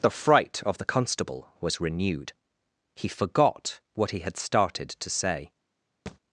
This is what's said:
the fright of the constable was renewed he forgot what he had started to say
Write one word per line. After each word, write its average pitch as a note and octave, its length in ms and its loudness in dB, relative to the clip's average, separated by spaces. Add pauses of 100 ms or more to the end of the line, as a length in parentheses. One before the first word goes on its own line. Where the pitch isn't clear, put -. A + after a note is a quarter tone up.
the A#2 80 4
fright - 560 4
of G2 140 0
the - 60 -6
constable F2+ 640 -2 (120)
was E2 180 -2
renewed E2 540 -2 (640)
he - 120 -6
forgot - 760 0 (120)
what G#2+ 160 0
he G2+ 100 -4
had E2+ 160 -6
started - 540 0
to - 220 -10
say D#2+ 400 -4 (800)